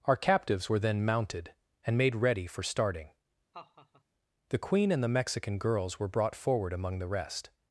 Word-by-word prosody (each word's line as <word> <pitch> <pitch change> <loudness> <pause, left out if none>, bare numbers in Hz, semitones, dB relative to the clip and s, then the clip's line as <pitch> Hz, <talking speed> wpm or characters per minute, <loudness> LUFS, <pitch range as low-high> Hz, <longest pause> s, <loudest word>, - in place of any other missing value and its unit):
Our 135 - +6
captives 150 - +2
were 110 -1 +3
then 105 -1 +1
mounted 110 -6 -1 0.3
and 115 +1 +2
made 130 -2 +4
ready 115 -5 +2
for 95 +2 -9
starting. 85 -6 -1 1.4
The - - +1
queen 200 +1 +2
and 150 -9 +2
the 115 - +1
Mexican 120 -4 -1
girls 100 -3 -1
were 105 - -2
brought 110 +3 0
forward 115 -9 0
among 95 +1 -4
the 90 0 -6
rest. 100 -2 -5
110 Hz, 170 wpm, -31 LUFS, 95-120 Hz, 1.4 s, Our